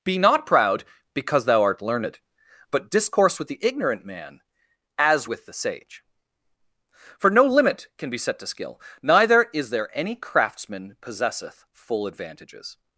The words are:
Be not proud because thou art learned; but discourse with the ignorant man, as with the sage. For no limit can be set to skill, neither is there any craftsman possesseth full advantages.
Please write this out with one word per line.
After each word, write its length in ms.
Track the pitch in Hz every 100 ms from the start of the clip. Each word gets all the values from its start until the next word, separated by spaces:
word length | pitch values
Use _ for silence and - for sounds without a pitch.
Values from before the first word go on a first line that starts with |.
Be 140 | - 185
not 280 | 196 294
proud 380 | - 147 104 98 - _ _
because 320 | - - 143
thou 160 | 117 113
art 200 | 101 95
learned; 380 | 101 120 101 - _ _ _ _ _
but 200 | - 196
discourse 480 | 214 - - 190 -
with 80 | 147
the 120 | 143
ignorant 440 | 220 269 160 104
man, 360 | 95 90 80 143 _ _ _ _ _ -
as 300 | 151 151
with 200 | 113 113
the 80 | -
sage. 500 | - 113 80 _ - _ _ _ _ _ _ _ _ _ _ - _
For 140 | 196
no 140 | 214
limit 420 | 277 277 240 - - -
can 120 | 143
be 80 | 120
set 220 | - -
to 80 | -
skill, 340 | - 71 - - -
neither 480 | 135 180 220 233 -
is 160 | 156 123
there 200 | 117 107
any 220 | - 180
craftsman 840 | 233 - 147 110 - - 98 95 107
possesseth 640 | - 104 120 - 82 - _
full 360 | _ _ 110 101
advantages. 720 | - 85 78 - - - - _